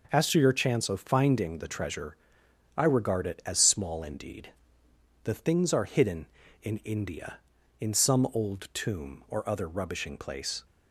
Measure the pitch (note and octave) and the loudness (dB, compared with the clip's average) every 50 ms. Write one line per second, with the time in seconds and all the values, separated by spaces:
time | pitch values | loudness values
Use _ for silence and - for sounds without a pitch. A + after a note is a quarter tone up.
0 | _ - - D3 D#3+ - - E3 C3+ C3 C3 - - C3+ A#2+ A2+ - - G2 G2 | _ 2 2 2 2 4 4 6 6 6 4 4 0 2 0 0 0 -2 -4 -6
1 | - - C3+ C3 C#3 C#3+ C3 A2+ F#2+ D#2+ E2 D#2+ E2 D#2+ - - F2 D2 - D2+ | 0 2 4 4 6 4 4 2 2 -2 -4 -8 -8 -8 -6 -6 -4 -4 -4 -8
2 | D2 D2+ - _ _ _ _ _ _ _ _ _ _ _ _ D3 D3+ D#3+ C3+ A#2+ | -10 -12 -14 _ _ _ _ _ _ _ _ _ _ _ _ 2 2 4 4 4
3 | G#2 A2+ F#2+ F#2 F2+ F2+ E2 - _ F#2+ F#2 - - - - G#2+ G2 E2+ E2 D#2+ | 2 2 0 0 0 -4 -6 -6 _ -4 0 4 4 4 4 2 -2 -4 -6 -6
4 | E2 D2+ C#2+ C#2 C2+ C2 C2+ - - - _ _ _ _ _ _ _ _ _ _ | -8 -8 -10 -10 -12 -12 -12 -14 -16 -18 _ _ _ _ _ _ _ _ _ _
5 | _ _ _ _ _ A#2 G#2+ - _ E3 E3 F3 F3+ E3 - B2+ G2+ - - D3+ | _ _ _ _ _ -4 -4 -2 _ 2 2 2 2 2 2 0 0 0 4 4
6 | C3 G2+ F2 D#2+ D#2+ _ _ _ - - _ _ - A2 G#2 G2+ _ G#2+ A2 G#2+ | 4 4 2 -6 -10 _ _ _ -20 -20 _ _ -6 -6 -6 -6 _ -4 -4 -4
7 | G2+ F2+ D#2+ D2 - - - - _ _ _ _ _ _ _ _ A#2 G#2+ G#2+ - | -4 -4 -6 -10 -12 -14 -14 -16 _ _ _ _ _ _ _ _ -6 -2 0 2
8 | - - C3+ B2+ B2+ B2 - A2+ A2 G2+ G2 F#2+ - - _ - - A#2+ G#2 E2+ | 4 4 4 4 2 2 0 -2 -2 -2 -4 -8 -12 -12 _ -6 -4 -4 -4 -4
9 | C#2+ C#2 C2+ - - - - G#2+ - G#2+ G#2+ F#2 F#2+ D#2+ D#2+ G2 F#2+ E2 F2+ - | -8 -10 -12 -16 -14 -8 -6 -6 -4 -4 -4 -4 -4 -6 -4 -6 -6 -4 -6 -8
10 | - D#2+ C#2+ - - - C#2 C2+ C#2 - - - - _ _ _ _ _ | -8 -10 -10 -10 -10 -10 -10 -8 -8 -8 -8 -10 -12 _ _ _ _ _